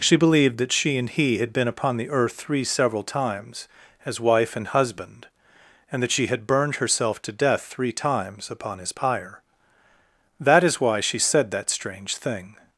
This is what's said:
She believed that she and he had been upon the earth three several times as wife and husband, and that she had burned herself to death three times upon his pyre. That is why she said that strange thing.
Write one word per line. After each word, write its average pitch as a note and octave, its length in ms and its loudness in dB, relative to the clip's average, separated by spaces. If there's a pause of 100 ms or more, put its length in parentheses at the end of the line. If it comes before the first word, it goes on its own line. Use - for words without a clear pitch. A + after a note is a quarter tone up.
She - 140 6
believed D3+ 420 4
that B2+ 140 -2
she C#3+ 260 0
and B2 100 -2
he B2+ 300 0
had A2+ 160 -2
been B2 140 2
upon A#2+ 300 -2
the A#2 120 -6
earth B2+ 240 2
three C#3+ 300 -4
several A2 400 0
times A#2 640 -6 (360)
as A#2 160 -8
wife A2+ 360 4
and A2 120 -6
husband, A2 600 -2 (640)
and C3 100 -2
that B2 100 0
she B2+ 140 2
had G#2+ 220 -4
burned C#3 300 0
herself A2+ 440 -2
to - 100 -10
death A#2+ 300 2
three B2+ 300 -4
times G#2 580 -4
upon G2 300 -10
his F2+ 120 -8
pyre. G2+ 520 -4 (1000)
That D#3 240 6
is E3+ 160 2
why A2 220 2
she - 180 -4
said B2 320 2
that G2 180 -4
strange G2 460 -8
thing. G#2 400 -8 (240)